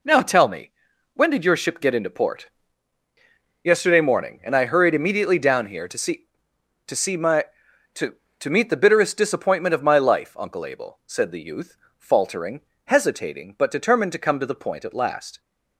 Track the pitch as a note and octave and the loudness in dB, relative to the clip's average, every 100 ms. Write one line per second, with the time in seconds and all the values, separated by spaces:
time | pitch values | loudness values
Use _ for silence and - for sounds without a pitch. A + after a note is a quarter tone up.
0 | C#4 D4 - F3+ B2+ E2 - _ _ _ | 4 2 4 4 4 0 -16 _ _ _
1 | _ - D#4+ C#4 E3+ D#3+ - - C#3 A#2+ | _ 0 0 2 2 0 0 0 0 0
2 | G2+ - G#2+ - - _ _ _ _ _ | -4 -2 -2 -2 -18 _ _ _ _ _
3 | _ _ _ _ _ _ F3 E3+ F3+ E3+ | _ _ _ _ _ _ 0 2 4 4
4 | D3 G#2+ C2 - - C3+ A#2+ E3 F3 D3+ | 4 0 -2 -14 -2 0 2 2 2 2
5 | E3 G3+ F3 F3+ C#3 B2+ G#2 F2+ F2+ - | -2 -2 0 2 2 0 -4 -10 -10 -8
6 | - - _ _ _ _ _ _ - B2+ | -6 -8 _ _ _ _ _ _ -12 -6
7 | - F3+ E3 D#3 - _ _ _ _ - | -4 -2 0 0 -2 _ _ _ _ -8
8 | C3 _ _ _ E3 F#3 A3+ C#3 G3+ G#3+ | -8 _ _ _ -2 -2 0 2 4 4
9 | G3 - G3+ F3 - F#3 F3+ D#3 C#3+ D3 | 2 0 -2 -2 0 0 0 0 4 4
10 | C3 F#2 - - F#2+ F#2 D2 B1+ G1+ _ | 4 2 0 -12 -10 -10 -12 -12 -16 _
11 | _ - G2 E2+ D#2 G#2+ F3+ _ _ _ | _ -4 -4 -4 -10 -12 -12 _ _ _
12 | _ A#2 F#2+ F#2 E2+ C#3+ _ _ - C4+ | _ 2 2 -6 -10 -12 _ _ 0 2
13 | F#3 - D#2+ C#2+ F2 - C#3 C#3+ - A#3+ | 2 -4 -10 -10 -18 -4 -2 -2 0 0
14 | G3 E3 D#3 C#3+ C3 C3 - D2+ G#2+ A#2 | 0 -4 -4 -4 -4 -6 -8 -8 -10 -4
15 | A#2+ - - - _ _ _ | -4 -4 -14 -20 _ _ _